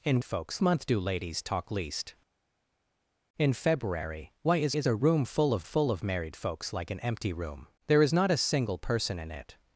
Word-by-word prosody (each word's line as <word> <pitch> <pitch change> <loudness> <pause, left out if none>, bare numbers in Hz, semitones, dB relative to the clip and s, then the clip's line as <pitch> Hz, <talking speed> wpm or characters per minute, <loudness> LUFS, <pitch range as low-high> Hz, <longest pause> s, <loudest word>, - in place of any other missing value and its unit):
In 140 -5 +3
folks - - -5
month 180 -5 +3
do 125 -5 +2
ladies 90 -4 -3
talk - - -4
least? 85 -8 -4 1.2
In 145 -3 +4
February. 85 - -2
Why 170 +3 +4
is 150 -3 +1
is 145 -1 +1
a 120 -4 +3
room 150 +2 +4
full 145 0 +2
of 90 -8 -3
full 150 - +1
of 105 -1 -4
married 90 -5 -3
folks - - -5
like - - -5
an - - -6
empty 115 -4 -3
room? 75 -5 -9 0.2
There 150 0 +7
is 150 - +5
not 185 +3 +4
a 175 - +5
single 120 -9 +1
person 110 -6 -1
in 80 -1 -9
it. 75 - -13
115 Hz, 195 wpm, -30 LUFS, -, 1.2 s, There